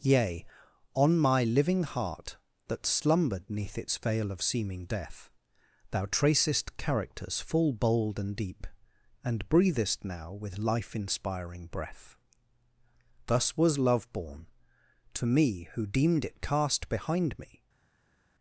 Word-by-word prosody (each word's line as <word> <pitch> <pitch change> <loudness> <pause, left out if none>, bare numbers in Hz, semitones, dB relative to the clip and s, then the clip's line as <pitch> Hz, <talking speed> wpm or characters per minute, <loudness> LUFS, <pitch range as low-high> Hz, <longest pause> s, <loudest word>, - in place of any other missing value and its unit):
Yea, 120 -11 +3 0.5
on 150 +5 +5
my 130 -4 +5
living 145 +11 +3
heart, 125 - -6 0.3
(That - - -3
slumbered 150 - +2
'neath 105 -2 -6
its - - -2
veil 110 -2 -1
of 90 -4 -9
seeming 95 -3 -1
death), - - -7 0.6
Thou 95 - -2
tracest 145 +3 +3
characters - - -3
full 160 -2 +1
bold 115 -3 +1
and 100 0 -4
deep, 100 -3 -7 0.6
And 115 -4 -3
breathest 160 - +3
now 90 -3 -8
with 100 -2 -9
life 110 +2 -2
inspiring 90 -4 -4
breath! - - -10 1.1
Thus 120 +1 +3
was 160 -2 +4
Love 125 -3 +2
born! 80 -4 -9 0.7
To 120 - -2
me, 120 - +3
who 115 - -3
deemed 140 +7 +2
it - - -11
cast 145 -2 +1
Behind 160 - -1
me! - - -18
115 Hz, 125 wpm, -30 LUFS, 100-145 Hz, 1.1 s, on